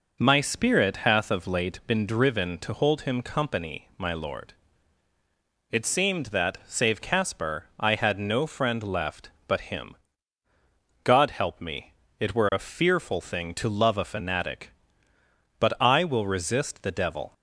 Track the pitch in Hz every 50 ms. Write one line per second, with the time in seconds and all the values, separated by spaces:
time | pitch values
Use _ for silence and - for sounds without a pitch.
0 | _ _ _ _ 113 131 139 143 139 - - - - 247 247 165 107 95 - -
1 | - 120 107 107 104 - 107 92 - 95 92 90 90 90 - - _ - 117 110
2 | 107 98 113 113 131 139 120 107 90 90 87 85 - - 107 - 143 147 156 147
3 | - 143 127 123 120 - - 156 151 147 - - 85 80 - - - _ _ -
4 | 95 87 85 82 78 73 67 52 - - - _ _ _ _ _ _ _ _ _
5 | _ _ _ _ _ _ _ _ _ _ _ _ _ _ - 113 - - - 180
6 | 190 202 190 175 135 107 101 95 87 92 98 - - - - - 127 110 110 -
7 | - - 175 185 190 - - - 85 78 78 78 - _ _ - 107 107 110 104
8 | 117 107 101 98 104 101 107 123 156 151 - - 139 120 117 117 107 101 92 87
9 | 78 76 - - - - _ _ _ - 95 90 - - - 76 60 50 - _
10 | _ _ _ _ _ _ _ _ _ _ _ _ _ _ _ _ _ _ _ _
11 | _ - 123 135 147 135 - - 101 87 - _ 87 82 76 67 - - _ _
12 | _ _ _ _ 110 101 98 117 107 101 98 98 - - - - 170 180 185 170
13 | - - 98 87 - - - 90 85 82 82 - - 117 104 101 113 113 107 104
14 | 90 - - 107 - 90 92 90 87 73 69 - - - _ _ _ _ _ _
15 | _ _ _ _ _ _ _ _ _ _ _ _ 117 110 - - - 123 131 156
16 | 180 170 135 113 101 98 95 92 85 - 113 131 147 - - - - 101 85 -
17 | 92 82 76 76 - - _ _